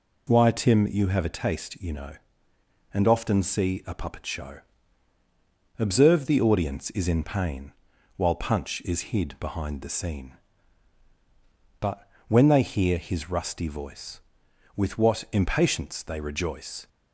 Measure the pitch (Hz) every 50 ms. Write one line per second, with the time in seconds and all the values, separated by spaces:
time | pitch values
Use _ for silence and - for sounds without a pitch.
0 | _ _ _ _ _ - 117 117 120 113 110 - - 127 113 107 104 - - 101
1 | 101 92 98 98 78 80 - - - 123 82 - - - - - 98 82 76 71
2 | 69 69 - - _ _ _ _ _ _ _ _ _ _ _ _ _ _ - 101
3 | 101 113 113 113 - - 104 98 92 - - - 95 92 92 98 - - 85 -
4 | - 85 - - - - - - 67 69 69 - _ _ _ _ _ _ _ _
5 | _ _ _ _ _ _ _ _ _ _ _ _ _ _ _ - 113 101 95 120
6 | 139 160 175 160 139 - 151 - 113 110 107 92 82 71 69 65 - - - 107
7 | 87 90 85 80 76 - - 101 92 82 71 67 69 69 _ _ _ _ _ _
8 | _ _ _ - 90 87 85 - - - 113 98 - - - - - - 87 -
9 | - - - 107 85 71 - _ - 73 - 78 76 76 73 67 - 71 - -
10 | - 87 78 69 65 65 64 _ _ _ _ _ _ _ _ _ _ _ _ _
11 | _ _ _ _ _ _ _ _ _ _ _ _ _ _ _ _ - 101 98 -
12 | - _ _ _ _ _ 110 117 139 151 151 139 123 - - 107 92 90 87 85
13 | - - 95 82 78 80 90 85 - - - - 87 78 71 73 71 67 - -
14 | - - - - _ _ _ _ _ _ _ _ _ _ _ - 101 95 - -
15 | 110 113 110 - - _ - 104 92 - - - 87 - - - 73 - - -
16 | - - 82 78 73 76 73 73 90 80 71 67 - - - - - _ _ _
17 | _ _